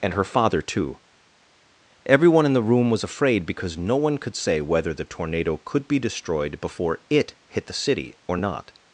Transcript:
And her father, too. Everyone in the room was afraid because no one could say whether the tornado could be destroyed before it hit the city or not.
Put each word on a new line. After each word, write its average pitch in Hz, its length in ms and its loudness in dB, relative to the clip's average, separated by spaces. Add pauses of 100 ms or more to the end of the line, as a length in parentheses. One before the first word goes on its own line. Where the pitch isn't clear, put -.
And 95 120 -2
her 98 100 0
father, 107 380 2
too. 80 360 -4 (1080)
Everyone 160 400 6
in 139 80 4
the 123 100 2
room 120 260 4
was 110 140 2
afraid 107 420 0
because 85 320 -6
no 92 180 0
one 147 220 0
could - 180 -8
say 82 240 -2
whether 80 340 0
the 76 100 -8
tornado 82 600 -4
could 139 240 -4
be 143 120 0
destroyed 78 600 -4
before 85 400 -4 (100)
it 147 260 0 (120)
hit - 200 -6
the 190 60 -14
city 90 420 -4 (120)
or 90 100 -2
not. 92 360 -6 (220)